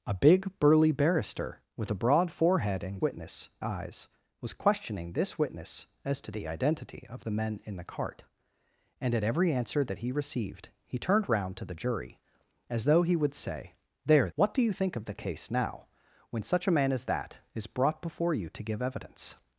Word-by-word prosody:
A 100 Hz, -, -1 dB
big 185 Hz, -, +6 dB
burly 155 Hz, +1 st, +7 dB
barrister, 155 Hz, +3 st, 0 dB, 0.2 s
with 110 Hz, -, -4 dB
a -, -, +1 dB
broad 145 Hz, -, +4 dB
forehead 165 Hz, -, +2 dB
and 95 Hz, +1 st, -6 dB
witness -, -, -3 dB
eyes, -, -, -5 dB, 0.3 s
was -, -, -6 dB
questioning 85 Hz, 0 st, 0 dB
this -, -, 0 dB
witness -, -, -3 dB, 0.2 s
as 140 Hz, -1 st, 0 dB
to -, -, -9 dB
the 105 Hz, -4 st, -6 dB
identity 130 Hz, -, -2 dB
of 125 Hz, +3 st, -12 dB
the 110 Hz, -, -5 dB
men 110 Hz, 0 st, -2 dB
in 105 Hz, -3 st, -7 dB
the 85 Hz, -, -10 dB
cart; -, -, -7 dB, 0.7 s
and 125 Hz, -2 st, -1 dB
at 115 Hz, -2 st, +1 dB
every 160 Hz, -, +3 dB
answer 135 Hz, +3 st, +1 dB
that 95 Hz, -5 st, -6 dB
he 120 Hz, +2 st, -3 dB
received 130 Hz, -7 st, -3 dB, 0.2 s
he -, -, -4 dB
turned 200 Hz, -, +2 dB
round 95 Hz, -5 st, 0 dB
to -, -, -8 dB
the 90 Hz, -, -7 dB
jury 120 Hz, +3 st, -4 dB, 0.5 s
as 115 Hz, -1 st, -1 dB
though 155 Hz, +4 st, +6 dB
he 175 Hz, +1 st, +3 dB
would 145 Hz, -3 st, +1 dB
say -, -, -2 dB, 0.3 s
"There, 150 Hz, -4 st, +6 dB
what 205 Hz, +7 st, +3 dB
do 255 Hz, -, +4 dB
you 225 Hz, -3 st, +3 dB
think 190 Hz, -4 st, -1 dB
of 115 Hz, -2 st, -6 dB
the 105 Hz, -, -6 dB
case 95 Hz, -6 st, -4 dB
now, -, -, -2 dB, 0.4 s
when 115 Hz, -2 st, -3 dB
such 180 Hz, -, +2 dB
a 170 Hz, -, +5 dB
man 135 Hz, -1 st, +3 dB
as 130 Hz, -, -1 dB
that -, -, -3 dB
is 110 Hz, -1 st, -2 dB
brought 135 Hz, +6 st, +1 dB
before 170 Hz, 0 st, -1 dB
you 95 Hz, -, -2 dB
to -, -, -9 dB
give 110 Hz, +1 st, -4 dB
evidence?" 130 Hz, +1 st, -4 dB
130 Hz, 200 wpm, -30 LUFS, 105-160 Hz, 0.7 s, burly